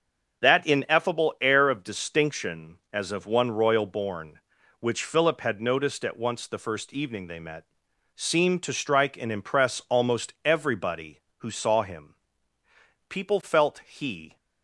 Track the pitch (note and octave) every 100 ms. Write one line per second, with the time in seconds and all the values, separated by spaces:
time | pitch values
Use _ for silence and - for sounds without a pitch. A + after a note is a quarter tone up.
0 | _ _ _ _ B2 F3 D#3+ C#3+ C3+ D#3+
1 | F#3+ E3 D#3 - C3 C#3 C#3 A2+ F#2 G#2
2 | - D#3 D3+ - G2 E2 D#2+ E2+ _ G#2
3 | F#2+ G2+ G2 A#2 B2 G#2+ A2 A2+ G2+ G#2
4 | G2+ E2+ D#2 D2+ _ _ _ _ A#2 A2+
5 | - D#3+ E3 C#3 A#2+ G2+ A2+ C3+ C#3+ -
6 | G#2+ A2 A#2+ A#2+ - G#2 - G#2+ - C3+
7 | D3 G#2+ F2+ E2 E2 D#2+ _ _ _ _
8 | _ - - E3 F3+ F3+ E3 C3 - C#3
9 | C#3+ - A#2 G#2 - C#3 B2+ - _ B2
10 | B2 A#2 - _ D3 D#3+ D3 G#2+ F#2 E2
11 | D#2+ D2+ _ _ A2+ - A2+ A2 G2 E2
12 | D2 _ _ _ _ _ _ _ _ _
13 | _ F#3+ F#3+ G3+ - D#3+ D3 - - -
14 | C#3+ F2 D#2 _ _ _